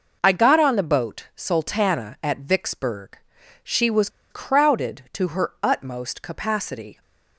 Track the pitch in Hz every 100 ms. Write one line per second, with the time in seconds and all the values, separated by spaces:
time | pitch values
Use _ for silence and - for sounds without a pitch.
0 | _ _ 190 185 233 320 302 233 160 139
1 | 117 - - - - 170 - 226 202 156
2 | 107 117 151 135 139 185 - - 127 101
3 | 98 - _ _ - _ - - 233 214
4 | 208 _ _ - - 269 302 208 120 -
5 | - - 185 165 180 _ 220 269 131 123
6 | 123 - - 160 220 214 - 117 104 -
7 | _ _ _